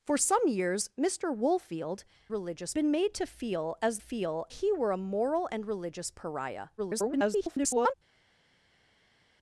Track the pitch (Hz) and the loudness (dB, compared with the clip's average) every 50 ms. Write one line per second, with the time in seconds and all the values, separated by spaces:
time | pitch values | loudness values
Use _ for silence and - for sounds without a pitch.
0 | _ - 294 269 - - 381 480 480 320 220 185 180 175 180 208 - - _ - | _ 2 2 2 4 4 4 4 4 4 2 2 2 2 0 0 -2 -6 _ 0
1 | 285 381 - - - 339 269 208 226 294 359 359 - - 175 160 156 156 185 214 | 0 0 0 0 -2 -2 0 2 2 2 2 2 0 -6 -6 -6 -4 -4 -6 -6
2 | - - _ _ _ - 220 208 180 175 170 - 180 170 - 311 302 302 294 320 | -8 -20 _ _ _ -6 -6 -4 -4 -4 -6 -6 -8 -4 0 2 2 4 4 4
3 | 370 415 - - 370 - - - 262 226 185 165 156 160 - - 220 226 226 208 | 2 0 0 -2 -6 -6 -4 -8 -4 -2 -2 -2 -2 -4 -4 0 0 0 0 -2
4 | - - 254 226 185 160 156 160 165 _ - - 381 415 415 330 247 208 190 185 | -8 -8 -4 -2 -2 -2 -2 -4 -6 _ -6 -2 0 0 2 2 2 0 0 0
5 | 190 190 196 208 233 269 311 339 359 - - 226 214 208 214 190 175 170 156 180 | -2 -2 0 0 2 2 2 0 0 -2 -4 -6 -4 -4 -4 -4 -4 -6 -6 -6
6 | 165 - _ - - 170 151 143 131 131 101 101 98 - _ - 208 180 202 226 | -8 -8 _ -8 -8 -6 -4 -4 -4 -4 -6 -8 -10 -10 _ -6 -4 -2 0 0
7 | 196 240 302 269 - 214 208 403 - 330 - 269 285 - 247 233 240 480 539 _ | 0 0 2 2 2 2 2 0 -2 -2 -2 0 0 2 2 4 4 4 2 _
8 | _ _ _ _ _ _ _ _ _ _ _ _ _ _ _ _ _ _ _ _ | _ _ _ _ _ _ _ _ _ _ _ _ _ _ _ _ _ _ _ _
9 | _ _ _ _ _ _ _ _ | _ _ _ _ _ _ _ _